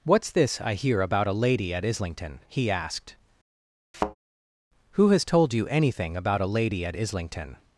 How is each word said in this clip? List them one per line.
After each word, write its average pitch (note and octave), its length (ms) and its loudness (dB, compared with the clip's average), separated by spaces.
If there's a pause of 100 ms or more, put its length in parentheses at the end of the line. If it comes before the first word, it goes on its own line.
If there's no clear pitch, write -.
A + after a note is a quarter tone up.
"What's G3 280 2
this D3+ 280 2
I A2+ 140 -4
hear A2 280 0
about G2 260 0
a G2 60 -2
lady G#2 420 0
at F2+ 100 -4
Islington?" F2 540 -6 (100)
he A#2+ 220 -2
asked. - 460 -8 (1800)
"Who G3+ 160 6
has G3 140 6
told E3 300 4
you A2+ 140 0
anything A#2 500 0
about G2 240 0
a F#2+ 60 0
lady G#2 400 0
at E2+ 80 -6
Islington?" E2+ 640 -6 (200)